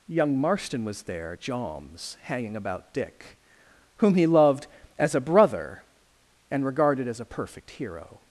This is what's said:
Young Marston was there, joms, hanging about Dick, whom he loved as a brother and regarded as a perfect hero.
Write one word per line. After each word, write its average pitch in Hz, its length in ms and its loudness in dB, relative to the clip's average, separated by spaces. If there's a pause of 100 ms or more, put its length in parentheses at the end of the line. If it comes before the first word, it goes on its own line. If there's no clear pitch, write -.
Young 151 320 2
Marston 151 440 -2
was 104 200 -8
there, 85 360 -8
joms, 82 840 -8
hanging 117 320 -6
about 98 380 -8
Dick, - 440 -8 (600)
whom 208 180 4
he 170 120 6
loved 151 400 6 (300)
as 147 180 0
a 139 60 2
brother 131 640 2 (680)
and 139 160 -2
regarded 135 420 0
as 117 120 -8
a 117 60 -10
perfect - 460 -10
hero. 85 480 -12 (120)